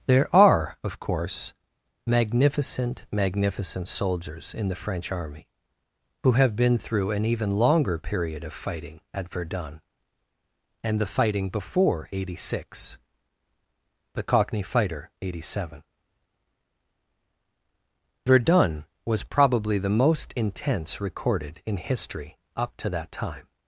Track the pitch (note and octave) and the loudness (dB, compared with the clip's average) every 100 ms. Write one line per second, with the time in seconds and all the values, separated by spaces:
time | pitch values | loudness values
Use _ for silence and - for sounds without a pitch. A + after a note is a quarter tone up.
0 | - B2+ D3 F3+ G3+ F2+ D#2 - - - | 4 4 6 8 8 6 0 -4 -6 -4
1 | - E2+ E2+ - - _ _ _ _ _ | -2 -2 -2 -4 -10 _ _ _ _ _
2 | - A#2+ A2+ A#2+ C#3 - C3+ - B2 B2+ | 0 2 2 4 2 2 -2 -2 -2 -6
3 | - G2+ F#2+ G2 G2+ - G2+ F#2 F2 - | -4 0 0 2 0 0 -4 -4 -4 -2
4 | G2 F2 E2+ D#2+ - - G2 F#2 - F2+ | 0 -2 -4 -8 -8 -4 -4 -4 -4 -4
5 | - F#2 D#2 D2+ - _ _ _ _ _ | -4 -6 -6 -10 -16 _ _ _ _ _
6 | _ _ C3 A#2 C3 G#2+ B2 A#2+ - A2 | _ _ 2 4 2 2 2 2 0 0
7 | F#2+ G#2 A2 A2+ G#2 G2+ A#2+ D#3+ A#2 E2 | 0 0 0 0 0 2 4 4 2 -2
8 | - F#2+ E2+ D#2 E2 - - E2+ D#2 D#2+ | -2 -2 -2 -4 -8 -8 -6 -6 -8 -14
9 | _ G2 F2+ F2+ E2+ F#2 D#2 D#2 _ _ | _ -8 -6 -6 -4 -6 -6 -12 _ _
10 | _ _ _ _ _ _ _ _ A2+ A2 | _ _ _ _ _ _ _ _ -2 0
11 | G2+ - A2+ G2+ F#2+ G#2 - F#3 F#3 E2 | 0 2 0 0 -2 -4 -2 2 2 0
12 | D2+ G2 F#2 F2 - A2 - - - - | -4 -6 -4 -4 -2 -2 -6 -10 -10 -12
13 | _ _ _ _ _ _ _ _ _ _ | _ _ _ _ _ _ _ _ _ _
14 | _ - - A#2 G#2 G#2+ F#2+ B2 G2 D2+ | _ -8 2 2 2 -2 0 0 0 -4
15 | - _ F#2+ E2+ D#2+ G2+ E2+ D2 _ _ | -10 _ -6 -4 -4 -4 -6 -10 _ _
16 | _ _ _ _ _ _ _ _ _ _ | _ _ _ _ _ _ _ _ _ _
17 | _ _ _ _ _ _ _ _ _ _ | _ _ _ _ _ _ _ _ _ _
18 | _ _ B2+ B2+ A#2+ F3 F#2+ D#2 - _ | _ _ 4 4 6 4 4 0 -10 _
19 | - A2 - - C#3 A#2+ G#2+ G#2 G2 G#2+ | -2 -2 0 4 4 4 0 0 2 4
20 | C#3 D#3+ - B2+ A2 - - G#2 E2 - | 4 2 -2 -2 -2 -2 -2 -2 -4 -4
21 | G2 - B2+ F#2+ D2+ D#2+ - G2 - C3 | -6 -2 -2 -2 -4 -8 -6 -6 -2 -4
22 | - D#2+ D2 - _ - A#2+ - G2+ E2+ | -4 -8 -12 -16 _ -6 -6 -4 -4 -4
23 | D#2+ - G2+ D#2+ - _ | -6 -6 -6 -8 -16 _